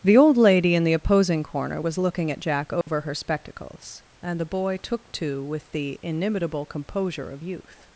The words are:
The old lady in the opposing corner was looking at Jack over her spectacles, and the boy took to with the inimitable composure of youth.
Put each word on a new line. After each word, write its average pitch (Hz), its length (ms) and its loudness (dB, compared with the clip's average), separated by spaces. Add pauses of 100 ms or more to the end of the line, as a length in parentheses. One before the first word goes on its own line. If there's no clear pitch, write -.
The 202 140 8
old 294 180 8
lady 185 380 6
in 170 100 2
the 165 100 4
opposing 170 500 2
corner 147 360 -6
was 160 220 -4
looking 175 320 -2
at - 80 -6
Jack 147 340 -4
over 160 280 -2
her 147 120 -8
spectacles, - 880 -10 (220)
and 175 160 -4
the 165 60 -2
boy 190 340 -2
took - 340 -8
to 139 300 -4
with 147 300 -8
the 143 300 -4
inimitable 170 640 -2
composure 170 640 -6
of 143 140 -12
youth. - 420 -12 (120)